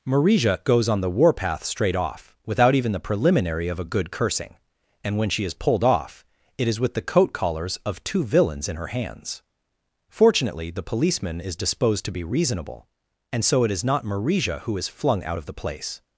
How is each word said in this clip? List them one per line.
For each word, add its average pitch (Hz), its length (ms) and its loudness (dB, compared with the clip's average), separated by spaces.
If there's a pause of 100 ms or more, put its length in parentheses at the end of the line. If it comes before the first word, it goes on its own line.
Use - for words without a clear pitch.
Marija 139 600 4
goes 120 260 4
on 104 120 2
the 92 100 0
warpath 98 520 2
straight 95 320 -2
off, - 480 -6
without 120 300 4
even 123 180 0
the 95 80 -2
preliminary 101 680 0
of 87 120 -4
a 87 60 -4
good 87 240 -2
cursing, - 460 -4 (480)
and 101 120 -2
when 107 140 0
she - 140 -2
is 87 100 -4
pulled 110 300 0
off 101 420 0 (320)
it 123 100 0
is 110 120 -2
with 120 160 -2
the 104 80 -2
coat - 300 2
collars 85 520 -4
of 101 180 -6
two 185 200 -2
villains 101 460 0
in 80 60 -6
her 82 120 -8
hands. - 540 -8 (680)
Fortunately, 104 600 2
the 90 140 -6
policeman 110 580 -2
is 90 140 -6
disposed 104 500 0
to 104 60 -4
be 87 120 -6
reasonable, 92 640 -4 (440)
and 113 140 -2
so 131 180 4
it 110 80 2
is 92 120 -2
not 131 220 0
Marija 101 600 -2
who 107 120 -2
is 87 100 -4
flung 110 360 -2
out 85 160 -4
of 80 80 -8
the 80 80 -10
place. - 480 -8 (160)